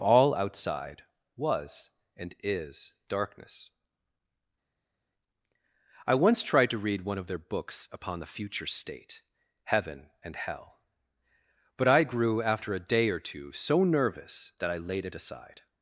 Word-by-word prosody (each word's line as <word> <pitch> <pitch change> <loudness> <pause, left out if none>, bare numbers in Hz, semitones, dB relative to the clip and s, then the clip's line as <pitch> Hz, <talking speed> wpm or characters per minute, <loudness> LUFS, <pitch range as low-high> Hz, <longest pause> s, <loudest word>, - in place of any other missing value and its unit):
All 130 +5 +8
outside 100 0 -3 0.3
was - - -2 0.3
and 90 0 -10
is 80 -8 -4
darkness. - - -5 2.3
I 130 - +5
once 220 - +6
tried 130 - +5
to 115 - -1
read 100 -2 -2
one 100 +1 -3
of 95 -1 -7
their 90 -2 -4
books 80 - -6
upon 90 -1 -7
the 80 - -10
future 100 +3 -6
state - - -4 0.4
heaven 80 -10 -1
and - - -11
hell; - - -8 1.0
but 130 - +1
I 130 +5 +9
grew 115 -5 +1
after 110 -2 0
a 95 - -3
day 115 +5 +3
or - - -1
two 70 -1 -9
so 155 - +3
nervous 135 - 0
that - - -1
I 85 - -2
laid 95 +3 -5
it 95 - -8
aside. - - -7
105 Hz, 140 wpm, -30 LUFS, 90-125 Hz, 2.3 s, I